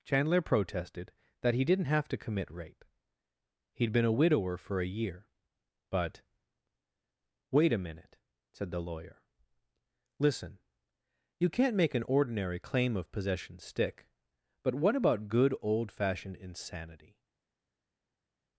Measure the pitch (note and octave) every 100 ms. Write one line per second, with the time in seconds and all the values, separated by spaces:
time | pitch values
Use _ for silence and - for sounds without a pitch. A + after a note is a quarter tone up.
0 | - C#3 D3+ F3+ - A#2 F#2+ F#2 F2+ -
1 | F#2+ _ _ _ A#2+ A#2+ C3+ F#3+ C#3 D3+
2 | - A#2 - G#2 F2 E2+ D#2+ _ - _
3 | _ _ _ _ _ _ _ - A#2 A#2
4 | A#2 A2+ E3 C#3 F#2 F2+ - F#2+ F#2 G2+
5 | G#2+ F2 _ _ _ _ _ _ _ F#2
6 | E2 - _ _ _ _ _ _ _ _
7 | _ _ _ _ _ C#3 E3 A2 E2+ D#2+
8 | - _ _ _ _ - F#2+ F2 E2+ E2
9 | E2+ - _ _ _ _ _ _ _ _
10 | _ _ C#3+ - E2+ F#2 _ _ _ _
11 | _ _ _ _ F3 - C4 G#3 E3 A#2
12 | - C#3 C3 A2 F#2 F2 - C3 B2+ G#2
13 | E2+ G#2+ G2 F#2 - F2+ - - G2 -
14 | _ _ _ _ _ _ C3+ B2+ F3 C4
15 | F#3+ A2 G#2+ A#2 C3+ - G#2+ A2 A2+ -
16 | G2+ F#2+ G2 F#2 F#2 F2 - E2+ E2 E2
17 | - _ _ _ _ _ _ _ _ _
18 | _ _ _ _ _